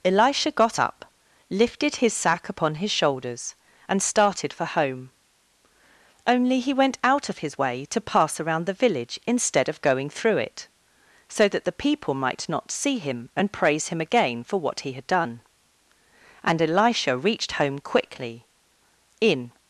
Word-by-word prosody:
Elisha 225 - +4
got 230 -6 +2
up, - - -2 0.4
lifted 240 - +1
his 235 -5 +3
sack 175 -4 +1
upon 160 -6 -2
his 205 +6 -3
shoulders, 130 -7 -1 0.3
and 195 0 +1
started 195 -9 +2
for 170 - -5
home. 130 -6 -2 1.1
Only 250 +2 +3
he 280 +3 -1
went 270 -2 +3
out 265 -1 +3
of 200 - -7
his 145 -4 -8
way 135 0 -2
to 230 - -2
pass 160 -5 +1
around 160 +1 -2
the 195 -1 -4
village 160 - 0
instead 235 - +2
of 160 - -9
going 135 +1 +1
through 225 +7 +1
it, - - -6 0.6
so 210 -2 +4
that - - -4
the 180 -1 -4
people 285 - -1
might 130 -2 -3
not 225 +2 -4
see 280 -3 0
him 130 - -7
and 195 +2 -1
praise 150 0 +2
him 170 -3 -4
again 160 - +1
for 195 +9 -3
what - - -4
he 135 - -7
had 135 0 -14
done. 165 -10 0 1.0
And 165 0 +2
Elisha 195 - +3
reached 205 - -1
home 140 -3 -1
quickly. 120 -4 -4 0.7
In 130 - +2
175 Hz, 160 wpm, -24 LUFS, 140-225 Hz, 1.1 s, Elisha